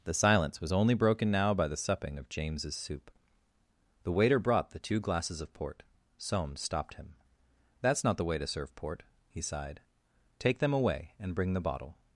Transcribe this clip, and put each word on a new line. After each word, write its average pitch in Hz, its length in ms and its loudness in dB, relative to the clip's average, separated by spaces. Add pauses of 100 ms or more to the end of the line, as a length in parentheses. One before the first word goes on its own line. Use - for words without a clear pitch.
The - 100 -4
silence 104 460 4
was 87 120 -4
only 104 220 4
broken 110 360 4
now 101 240 2
by 87 140 2
the 73 100 -4
supping 71 400 -4
of 67 120 -12
James's 78 460 -6
soup. - 360 -10 (920)
The 95 80 -4
waiter 113 280 4
brought 107 320 2
the - 80 -12
two 107 200 -2
glasses 85 420 -2
of 78 120 -10
port, - 300 -8 (340)
Soames 78 440 -4
stopped - 340 -4
him. - 200 -16 (640)
"That's 135 220 2
not 107 140 2
the 85 80 0
way 82 120 2
to 71 100 -2
serve 71 280 -6
port," - 280 -8 (260)
he - 120 -8
sighed; 73 400 -6 (580)
"take 123 200 2
them 143 140 2
away, 95 460 0
and 92 160 -4
bring 92 180 2
the 92 80 2
bottle." 69 360 -4 (180)